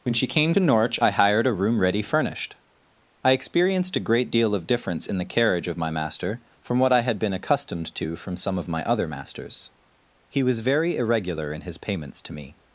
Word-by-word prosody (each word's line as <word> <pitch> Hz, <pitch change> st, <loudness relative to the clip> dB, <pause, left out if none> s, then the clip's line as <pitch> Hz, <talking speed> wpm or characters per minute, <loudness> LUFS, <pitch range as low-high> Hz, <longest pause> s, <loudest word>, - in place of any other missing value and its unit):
When 120 Hz, -2 st, -1 dB
she 120 Hz, -, +6 dB
came 155 Hz, +5 st, +2 dB
to 200 Hz, -, +3 dB
Norwich 115 Hz, -8 st, +3 dB
I -, -, +5 dB
hired 105 Hz, +4 st, +3 dB
a 125 Hz, -, +3 dB
room 105 Hz, +5 st, +1 dB
ready 95 Hz, +3 st, +2 dB
furnished. -, -, -2 dB, 0.7 s
I 130 Hz, -, +6 dB
experienced 180 Hz, +7 st, +2 dB
a -, -, -2 dB
great 120 Hz, +2 st, +2 dB
deal 115 Hz, -3 st, +2 dB
of 90 Hz, -5 st, -3 dB
difference 95 Hz, -8 st, -1 dB
in -, -, -4 dB
the 90 Hz, -, -4 dB
carriage 100 Hz, -8 st, +2 dB
of 85 Hz, 0 st, -4 dB
my 80 Hz, -1 st, -2 dB
Master 80 Hz, +8 st, -3 dB, 0.2 s
from 125 Hz, -, -2 dB
what 130 Hz, 0 st, +3 dB
I 125 Hz, -, +6 dB
had 115 Hz, -3 st, -1 dB
been 105 Hz, -1 st, -1 dB
accustomed 95 Hz, -, -2 dB
to 80 Hz, +1 st, -4 dB
from 90 Hz, +2 st, -8 dB
some 95 Hz, +1 st, +1 dB
of 90 Hz, -, -6 dB
my 80 Hz, -1 st, -3 dB
other 115 Hz, -6 st, 0 dB
Masters. 70 Hz, -3 st, -6 dB, 0.6 s
He 140 Hz, -, -1 dB
was 125 Hz, -3 st, +1 dB
very 145 Hz, +8 st, +1 dB
irregular 90 Hz, -10 st, -1 dB
in 75 Hz, -, -8 dB
his 90 Hz, -2 st, -5 dB
payments 85 Hz, -9 st, -5 dB
to -, -, -11 dB
me. 75 Hz, -3 st, -13 dB
110 Hz, 215 wpm, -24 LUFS, 90-125 Hz, 0.7 s, she